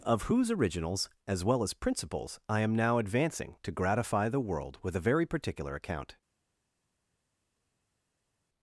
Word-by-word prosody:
Of 115 -4 +2
whose 245 +2 +3
originals 90 - 0 0.2
as 95 -2 -1
well 125 +2 +4
as 95 -4 -1
principles 255 +1 -3
I 110 0 +2
am 110 +1 +2
now 115 +1 +4
advancing 120 +8 0
to - - -6
gratify 105 +2 +1
the 140 - +1
world 90 - -4
with - - -4
a 115 - +2
very 165 +7 +4
particular 140 - -4
account. 70 - -7
115 Hz, 140 wpm, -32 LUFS, 95-140 Hz, 0.2 s, well